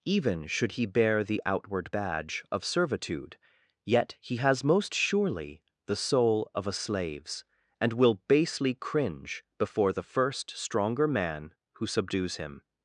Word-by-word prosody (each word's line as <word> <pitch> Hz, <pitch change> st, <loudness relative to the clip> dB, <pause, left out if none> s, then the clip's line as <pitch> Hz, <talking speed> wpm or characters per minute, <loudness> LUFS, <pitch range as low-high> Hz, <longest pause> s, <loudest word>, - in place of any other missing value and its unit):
Even 130 Hz, -, 0 dB
should -, -, 0 dB
he 120 Hz, -, 0 dB
bear 110 Hz, 0 st, +3 dB
the 105 Hz, 0 st, -2 dB
outward 95 Hz, -2 st, -2 dB
badge 80 Hz, -7 st, -3 dB
of -, -, -2 dB
servitude, -, -, -1 dB, 0.5 s
yet -, -, +2 dB
he 125 Hz, -, -5 dB
has 135 Hz, +1 st, +3 dB
most 175 Hz, +8 st, +3 dB
surely 155 Hz, -, +1 dB, 0.2 s
the 100 Hz, -, -1 dB
soul 110 Hz, +1 st, +3 dB
of 100 Hz, 0 st, -4 dB
a 100 Hz, -, -2 dB
slaves, 90 Hz, -9 st, -4 dB, 0.4 s
and 115 Hz, 0 st, +2 dB
will 115 Hz, -5 st, +5 dB
basely 140 Hz, -3 st, +4 dB
cringe 105 Hz, -, -3 dB
before 95 Hz, -1 st, +2 dB
the 95 Hz, -, -5 dB
first 130 Hz, +6 st, -1 dB
stronger 120 Hz, +9 st, 0 dB
man 80 Hz, -, -2 dB, 0.2 s
who -, -, -5 dB
subdues 90 Hz, -1 st, -1 dB
him. 75 Hz, -3 st, -10 dB
105 Hz, 145 wpm, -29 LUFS, 90-130 Hz, 0.5 s, will